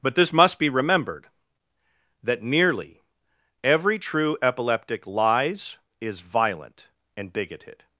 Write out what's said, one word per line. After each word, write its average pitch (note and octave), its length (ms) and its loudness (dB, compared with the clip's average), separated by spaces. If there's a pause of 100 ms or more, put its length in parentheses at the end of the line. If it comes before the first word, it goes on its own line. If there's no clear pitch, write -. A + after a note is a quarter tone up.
But C3+ 140 -2
this F3 180 4
must E3+ 240 6
be D#3 100 0
remembered, C3 600 -2 (960)
that A#2 180 -2
nearly, B2 600 -2 (600)
every E3 360 2
true D#3 440 -2
epileptic A#2+ 640 -2
lies, A2+ 720 -2 (220)
is G#2+ 200 -8
violent, F2+ 720 -4 (260)
and G2 160 -12
bigoted. - 540 -8 (140)